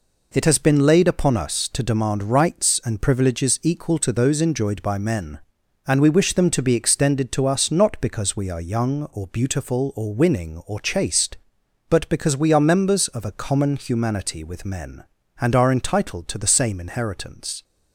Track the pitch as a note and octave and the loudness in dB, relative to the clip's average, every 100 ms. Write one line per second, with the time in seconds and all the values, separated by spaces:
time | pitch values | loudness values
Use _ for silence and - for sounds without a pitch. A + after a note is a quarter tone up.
0 | _ _ _ C#3 D#3+ D3 D#3 D3 C#3+ E3 | _ _ _ 0 2 4 4 6 6 6
1 | F3+ - C#3+ A2+ C#2+ - - - A2+ A2 | 4 2 2 2 -2 -6 -6 -4 -2 0
2 | G#2+ G#2 G2+ C3 E3+ - - - A#2 G#2+ | 0 -2 0 2 2 0 -2 -2 -4 -2
3 | - B2+ C3 A#2 C3 - D#3+ E3+ - E3 | 0 2 2 2 -2 0 -2 -2 -2 0
4 | - A#2 B2+ D3+ E3 C#3+ G#2 G#2 G2+ G2+ | 0 2 2 2 0 0 -2 -2 -4 -2
5 | G#2 A2+ D#2 D2 - _ _ _ - C3+ | -2 -4 -6 -14 -18 _ _ _ -2 4
6 | D3+ E3 - - F3 - C3 A#2+ - - | 4 4 2 2 2 2 0 0 0 2
7 | C#3+ C3+ C3 - C3+ C3+ - D#3 G#3+ - | 2 0 -2 -2 -2 0 0 2 2 2
8 | A#2+ - G2 - G2 E2+ E2+ A2 B2 C#3+ | -4 -2 -4 -4 -6 -6 -4 -2 -2 -4
9 | D3 - F#2+ A2+ C3+ C#3+ - B2 C#3 - | -6 -10 -8 -4 -2 -2 -4 -2 -2 -4
10 | A2 G#2 F3 A2 E2 D#2+ - G#2 - G3 | -8 2 2 2 -4 -12 -10 -8 -4 -2
11 | C#3+ - - - _ _ _ _ _ E3 | -2 -2 -4 -8 _ _ _ _ _ 0
12 | - D#3+ E3 C#3 D#3 D3+ D3+ F3+ F#3+ G3 | 2 -2 0 0 4 4 6 4 2 0
13 | - A#2 G#2 - - C#3 C#3+ C#3 - A#2 | -2 -6 -10 -10 -2 0 0 -2 -4 -2
14 | A#2 G#2 - D#2+ D#2+ F2 G2 F#2 C#2 C2 | 0 -2 -6 -10 -12 -10 -8 -8 -10 -16
15 | - _ _ - B2 B2 B2+ B2+ - G3 | -20 _ _ -4 2 4 4 2 0 -2
16 | - F2 E2+ G#2 G2+ - A#2+ F#2 F2 - | -2 -8 -10 -6 0 0 0 -4 -8 -6
17 | A2+ F#2 - - - - _ _ _ | -6 -6 -12 -12 -12 -12 _ _ _